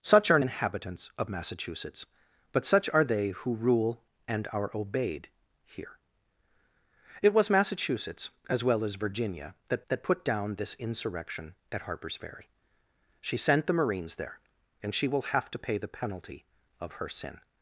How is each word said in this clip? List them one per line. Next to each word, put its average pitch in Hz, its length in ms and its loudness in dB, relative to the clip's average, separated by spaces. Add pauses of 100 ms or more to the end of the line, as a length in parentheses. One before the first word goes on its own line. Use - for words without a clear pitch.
Such 208 300 8
are 160 80 8
inhabitants 98 760 -4
of 110 100 -2
Massachusetts, 87 760 -8 (480)
but 123 100 2
such 196 260 4
are 156 140 6
they 107 260 2
who 117 240 -4
rule 113 460 2 (260)
and 110 260 -2
are 104 220 -2
obeyed 104 540 -4 (380)
here. - 320 -14 (1200)
It 202 120 6
was 214 160 4
Massachusetts, 185 800 0 (180)
as 117 160 0
well 113 200 2
as 101 120 -4
Virginia, 98 580 -4 (140)
that - 200 -2
that 127 160 -2
put - 220 0
down 104 320 -2
this 101 240 -4
insurrection 90 760 -6 (160)
at - 120 -6
Harper's - 340 -6
Ferry. - 320 -14 (720)
She - 160 -4
sent 151 300 4
the 180 60 2
marines 101 440 0
there, - 240 -10 (420)
and 104 100 -4
she - 140 0
will 131 160 0
have - 300 -2
to - 80 -8
pay 107 180 -2
the 101 100 -6
penalty - 560 -8 (360)
of 87 140 -8
her - 140 -6
sin. - 340 -10 (180)